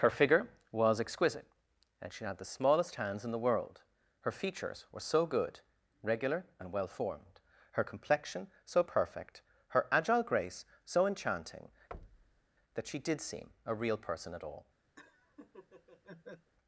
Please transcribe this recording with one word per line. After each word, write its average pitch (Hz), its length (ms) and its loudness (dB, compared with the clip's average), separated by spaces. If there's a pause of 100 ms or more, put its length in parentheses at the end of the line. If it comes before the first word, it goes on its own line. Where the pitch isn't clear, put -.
Her 123 80 6
figure 143 380 4 (240)
was 110 280 4
exquisite, 127 460 -2 (560)
and 92 100 -10
she - 140 -10
had 98 140 -6
the 95 140 -12
smallest 156 420 4
hands 104 280 -2
in 120 60 -4
the 113 140 -2
world. 113 400 0 (380)
Her 117 100 0
features - 600 -6
were - 140 -10
so 160 220 4
good, 113 320 0 (420)
regular 131 460 -2 (120)
and 90 120 -12
well 98 160 0
formed, 92 520 -6 (320)
her 113 120 0
complexion 147 640 -2 (180)
so - 200 2
perfect, - 600 -2 (280)
her - 240 2
agile 226 300 2
grace 92 420 -2 (180)
so 185 240 2
enchanting, 107 600 -4 (1080)
that 110 100 -4
she - 120 -6
did 151 220 -2
seem - 300 -12 (160)
a 113 80 -2
real 110 240 0
person 85 340 -8
at 85 100 -10
all. 73 220 -12 (2000)